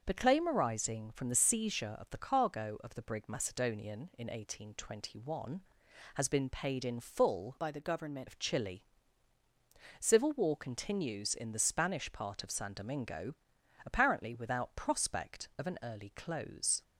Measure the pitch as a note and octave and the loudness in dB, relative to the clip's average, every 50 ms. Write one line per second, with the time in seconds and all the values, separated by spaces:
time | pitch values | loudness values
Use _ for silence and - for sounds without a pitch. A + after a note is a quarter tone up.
0 | _ - F#3 - - B3+ C4+ D#4 E4+ F4 D4 G3+ C#3 A#2+ A2+ A2 - - A2+ A2 | _ -2 -2 6 8 8 8 8 6 4 4 4 4 4 2 0 -2 -2 -2 -4
1 | A2 A2 - - C3+ B2 B2 - - - A#3 A3 A3 G#3 - - A#2 G#2 A2 - | -6 -8 -6 -4 -2 2 4 6 6 6 4 4 2 0 0 0 -2 -4 -6 -8
2 | - _ - - - - C4+ C4+ B3+ G3+ - A2 G#2+ G#2+ G#2+ - - A#2 - - | -8 _ -10 -10 -2 2 4 6 6 4 2 -2 -4 -4 -4 -6 -10 -10 -10 -10
3 | A2+ - A2+ G#2+ - - G#2+ - - - - - B2 A#2+ A2 G#2 G#2 G#2 G#2 G#2 | -6 -4 -4 -4 -4 -6 -4 -4 -4 -4 0 0 0 0 0 -2 -6 -6 -8 -8
4 | C#3+ F#3 - - A#2 A2+ - A2+ G#2 - - - G#2+ G#2+ G#2+ - - - A2+ G#2 | -10 -12 -10 -8 -6 -6 -6 -6 -8 -10 -12 -12 -10 -12 -10 -12 -10 -10 -8 -8
5 | - - - - A#2 C#3 D#3+ C#3 - A2 D3 F#3+ - _ _ _ _ _ - - | -10 -10 -12 -10 -8 -6 -6 -6 -4 -6 -6 -8 -8 _ _ _ _ _ -20 -20
6 | - - - - C#3 - - C#3 C3+ B2+ - - - C#3+ C3+ B2+ C3 B2 A#2+ A#2 | -20 -8 -2 -2 0 2 2 2 2 0 -4 -4 -2 -2 -2 0 -2 -2 -4 -4
7 | - - - - B3+ F#3 G#2+ E2+ F#2 A#2+ C3 _ E3 D#3 C#3+ C#3+ - - E3+ D#3+ | -8 -8 4 4 4 4 4 0 -4 -8 -6 _ -6 -4 -4 -4 -2 -2 -2 -2
8 | D#3+ D3+ C#3+ C3+ B2+ - - _ - - - C#3+ A2 G2 F#2 G2 _ _ _ _ | -2 -6 -6 -8 -10 -12 -8 _ -2 2 2 2 2 0 -6 -10 _ _ _ _
9 | _ _ _ _ _ _ _ _ _ _ _ _ _ _ - - - - - - | _ _ _ _ _ _ _ _ _ _ _ _ _ _ -20 -20 -20 -20 -14 -2
10 | - - A3+ A3 B3+ D#4 D4 - G3+ D#3 D3+ - - C3+ B2 - - - G3+ G3+ | 4 8 8 8 8 6 2 4 2 2 2 0 -2 -6 -6 -4 -4 -2 0 0
11 | E3 B2 G#2 G2+ G#2 - - - A#2+ A2+ A2 A2 - - - - E3 F#3 G3 C3+ | 0 0 -2 -2 -2 -4 -4 -2 -4 -4 0 2 0 2 4 2 2 2 0 -2
12 | - - - - A2 G2+ G2 - - G2 - - G#2+ G2+ G2+ - G2 A2+ C#3 D3 | -4 -6 -6 -4 -6 -4 -4 -6 -8 -6 -6 -4 -4 -6 -6 -8 -6 -4 -4 -4
13 | A#2 - - D#2+ F2+ B2+ D#3+ _ _ _ _ _ _ _ _ - - - - - | -4 -4 -6 -6 -6 -8 -8 _ _ _ _ _ _ _ _ -16 -8 -2 4 6
14 | C4 C#4+ F#3+ - - A2+ A#2+ A#2 A#2 A#2 B2+ B2 B2 - _ - - - D4 - | 6 6 4 0 -2 -8 -6 -6 -2 0 0 0 0 -2 _ -4 0 0 2 2
15 | - - - F2+ D#2+ - - - - - _ - C#3 F3+ F3 - - A#2+ A2+ G#2 | 2 0 0 -2 -4 -4 -10 -12 -12 -10 _ -6 -4 -4 -4 -4 -6 -8 -6 -8
16 | G2+ G2+ _ - - - E3 D3 A2 - - - - - - - - _ _ | -10 -12 _ -10 -6 -4 -4 -4 -4 -6 -6 -2 0 2 2 0 -2 _ _